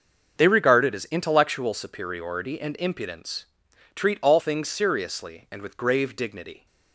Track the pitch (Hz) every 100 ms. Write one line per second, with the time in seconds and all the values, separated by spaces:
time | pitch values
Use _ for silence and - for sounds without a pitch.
0 | _ _ _ - 170 214 147 120 131 104
1 | - 165 170 156 151 - 123 101 - -
2 | 90 87 85 90 120 151 151 147 180 -
3 | 98 82 - - _ _ _ _ _ -
4 | 196 208 139 160 156 151 151 - 208 131
5 | 87 - 87 82 _ 98 101 - 123 135
6 | 135 110 117 101 85 - _ _ _